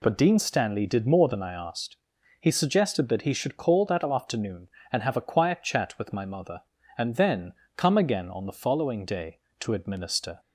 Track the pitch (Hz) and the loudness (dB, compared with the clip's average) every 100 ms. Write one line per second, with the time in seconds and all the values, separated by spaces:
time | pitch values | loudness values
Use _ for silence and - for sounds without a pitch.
0 | 110 104 190 214 - 151 110 104 101 123 | 0 4 4 6 2 0 0 0 0 0
1 | 113 170 147 101 92 90 85 - - - | 4 4 4 2 -6 -8 -10 -10 -14 -16
2 | _ _ _ _ 165 - 147 190 202 - | _ _ _ _ 0 0 0 2 2 0
3 | 123 113 139 139 143 - - 175 202 175 | 0 0 0 -2 -4 -2 2 2 2 0
4 | 147 131 - 117 101 90 90 _ - 127 | 0 -2 -2 -6 -4 -8 -16 _ -4 -2
5 | 127 127 - - 170 175 - 131 98 - | 0 -4 0 2 2 0 -2 -2 -2 -6
6 | 107 101 95 98 92 87 _ _ _ - | -8 -6 -8 -10 -10 -14 _ _ _ -4
7 | 120 120 196 104 90 - _ - 180 208 | -2 2 2 0 -6 -16 _ 0 2 4
8 | 160 101 90 92 98 - 120 147 147 113 | 2 0 -4 -8 -10 -4 -2 0 -2 -4
9 | 92 98 82 _ _ _ - 104 - 95 | -6 -6 -6 _ _ _ -4 -4 -4 -8
10 | 87 - - 85 _ | -4 -6 -6 -16 _